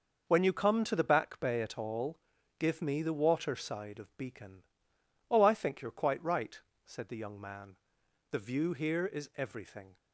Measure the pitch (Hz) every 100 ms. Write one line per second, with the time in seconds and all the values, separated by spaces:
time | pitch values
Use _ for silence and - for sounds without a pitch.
0 | _ _ _ 170 185 185 202 220 220 175
1 | - 151 - - 131 120 110 - 110 113
2 | 135 165 _ _ _ _ 160 160 151 143
3 | 160 151 151 160 - 127 - 107 104 104
4 | 101 - 127 - 101 95 _ _ _ _
5 | _ _ _ 233 202 220 147 135 120 -
6 | 147 135 165 170 110 - _ _ _ -
7 | 113 113 104 101 98 101 101 95 _ _
8 | _ _ _ 131 101 131 165 139 156 165
9 | 185 147 139 - 135 117 92 107 95 101
10 | _